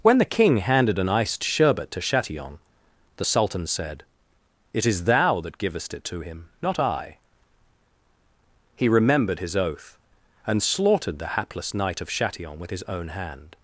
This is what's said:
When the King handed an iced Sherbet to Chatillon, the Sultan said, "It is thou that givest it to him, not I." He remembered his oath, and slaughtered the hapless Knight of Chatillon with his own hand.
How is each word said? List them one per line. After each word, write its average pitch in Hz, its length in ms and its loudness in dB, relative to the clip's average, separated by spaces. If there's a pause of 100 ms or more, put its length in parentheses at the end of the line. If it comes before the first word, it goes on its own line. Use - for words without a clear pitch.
When 240 160 8
the 233 80 6
King 185 320 4
handed 110 400 2
an 92 120 0
iced 110 340 0
Sherbet 131 480 0
to - 100 -6
Chatillon, 73 560 -4 (600)
the 92 80 -4
Sultan 98 420 0
said, 76 400 -8 (640)
"It 110 140 -2
is 92 200 0
thou 123 360 4
that 80 160 -10
givest 82 360 -6
it 71 120 -12
to 87 160 -8
him, 82 280 -14 (120)
not 180 180 -2
I." 120 380 -2 (1600)
He 123 140 2
remembered 113 500 4
his 85 180 -6
oath, 85 420 -2 (480)
and 107 160 0
slaughtered 190 580 0
the 82 100 -8 (100)
hapless - 340 -8
Knight 98 280 -2
of - 80 -8
Chatillon 82 500 -6
with 87 120 -10
his 92 120 -6
own 85 260 -6
hand. 80 440 -10 (100)